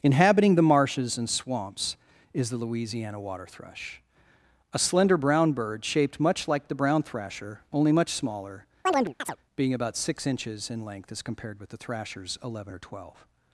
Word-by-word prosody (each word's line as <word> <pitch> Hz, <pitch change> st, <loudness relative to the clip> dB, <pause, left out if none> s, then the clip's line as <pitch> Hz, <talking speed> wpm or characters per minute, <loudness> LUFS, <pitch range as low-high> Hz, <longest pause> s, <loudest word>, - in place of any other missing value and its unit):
Inhabiting 190 Hz, +7 st, +7 dB
the 170 Hz, -, +6 dB
marshes 140 Hz, -5 st, +4 dB
and 115 Hz, -1 st, -4 dB
swamps 115 Hz, -7 st, -2 dB, 0.4 s
is 125 Hz, -3 st, -2 dB
the 125 Hz, -, -5 dB
Louisiana 115 Hz, -2 st, -6 dB
water 95 Hz, -2 st, -9 dB
thrush, 85 Hz, -, -13 dB, 0.7 s
a -, -, -2 dB
slender 185 Hz, +1 st, +5 dB
brown 155 Hz, +1 st, +4 dB
bird 110 Hz, -4 st, -5 dB
shaped 145 Hz, -2 st, +1 dB
much 165 Hz, +4 st, +1 dB
like 145 Hz, -2 st, -1 dB
the 155 Hz, -, -4 dB
brown 145 Hz, +2 st, +2 dB
thrasher, 105 Hz, -3 st, -10 dB
only 150 Hz, +1 st, +3 dB
much 165 Hz, 0 st, +4 dB
smaller, 100 Hz, -5 st, -6 dB, 0.9 s
being 130 Hz, -3 st, 0 dB
about 120 Hz, -3 st, -4 dB
six 165 Hz, -3 st, -3 dB
inches 120 Hz, -5 st, -4 dB
in 115 Hz, -1 st, -7 dB
length 100 Hz, -2 st, -13 dB
as 110 Hz, 0 st, -7 dB
compared 110 Hz, -2 st, -10 dB
with 100 Hz, -, -18 dB
the 115 Hz, -, -14 dB
thrasher's 95 Hz, -6 st, -8 dB
eleven 105 Hz, -6 st, -10 dB
or 90 Hz, -, -14 dB
twelve. -, -, -17 dB
120 Hz, 165 wpm, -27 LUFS, 105-145 Hz, 0.9 s, Inhabiting